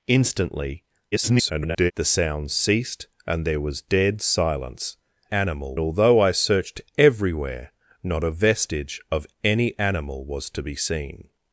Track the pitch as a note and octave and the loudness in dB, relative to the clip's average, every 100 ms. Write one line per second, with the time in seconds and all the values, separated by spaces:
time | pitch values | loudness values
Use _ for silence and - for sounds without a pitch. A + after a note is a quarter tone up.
0 | - B2+ B2 - F2 - C#2 D2 _ _ | 4 4 4 0 -4 -4 -8 -8 _ _
1 | _ G#2 - B2 - D#2 D#2 E2 F2 - | _ -2 2 2 2 -2 -4 0 0 0
2 | D#2 - D#2+ D2 D2 - - A2 B2 - | -2 0 0 -2 -4 -2 0 0 -2 -12
3 | - _ - E2+ D#2+ D2+ D2 C#2+ _ F#2+ | -16 _ -6 -2 0 -2 -4 -6 _ 2
4 | G2 G#2+ - - E2 C#2+ B1+ A#1+ - - | 2 0 -2 0 0 -2 -6 -10 -12 -12
5 | _ _ _ G#2 F#2+ D2+ C2+ C2+ D#2+ E2 | _ _ _ -2 -2 -4 -6 -2 -2 4
6 | A2+ A#2 G2 F2 - G2 - - _ - | 6 6 4 2 2 0 0 -14 _ 4
7 | D3 A2 G2 D#2 C#2 B1 B1+ _ _ _ | 4 6 -2 -2 -6 -8 -12 _ _ _
8 | F#2 D#2 D#2+ D#2+ G#2+ A2 - D#2 C#2+ - | -4 0 0 2 2 4 -2 -4 -6 -12
9 | _ D#2+ - _ G#2 G#2+ A#2+ - G2+ F2+ | _ -4 -4 _ 0 2 0 -2 -2 -2
10 | C#2+ C2+ C#2 C#2 - - C#2+ C#2+ - D#2+ | -4 -8 -8 -8 -6 -8 -6 -6 -4 -4
11 | C#2 - - _ _ | -6 -12 -20 _ _